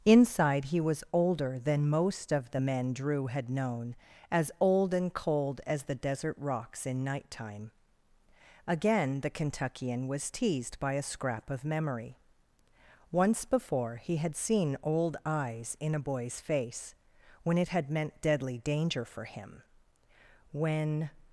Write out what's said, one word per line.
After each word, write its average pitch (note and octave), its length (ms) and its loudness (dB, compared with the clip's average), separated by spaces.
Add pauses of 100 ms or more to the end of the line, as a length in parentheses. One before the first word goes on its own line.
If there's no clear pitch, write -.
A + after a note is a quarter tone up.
Inside E3 600 8
he E3 160 0
was D#3 220 0 (100)
older D3+ 500 2
than D3 260 2
most E3+ 420 0
of C#3 200 0
the C3+ 100 -2
men C3 340 0
Drew C3+ 340 -2
had B2 240 -4
known, A#2+ 440 -4 (360)
as E3 200 2 (100)
old F#3+ 320 4
and F3+ 200 0
cold C#3+ 540 0
as C#3+ 160 -2
the C#3+ 120 -4
desert C#3 440 -4
rocks B2+ 480 -6
in C3 160 -2
nighttime. A2 680 -8 (960)
Again E3 540 2
the D3 100 -4
Kentuckian B2+ 760 -2
was C#3+ 240 -4
teased D3+ 480 -2
by C#3 140 -2
a C#3 100 -2
scrap B2 480 -6
of C3 140 -6
memory. C#3+ 520 -4 (920)
Once F#3+ 320 4
before A#2+ 560 0
he E3+ 180 -2
had D#3 200 -2
seen E3+ 460 2
old D#3+ 420 0
eyes B2+ 560 -4
in D#3 140 -2
a D3+ 40 -2
boy's B2 400 -4
face, - 560 -4 (480)
when E3+ 140 2
it F3 120 2
had D#3 220 -2
meant D#3 300 -2
deadly C3 380 0
danger D3 460 0
for - 200 -10
him. - 380 -16 (880)
"When D#3 560 0 (240)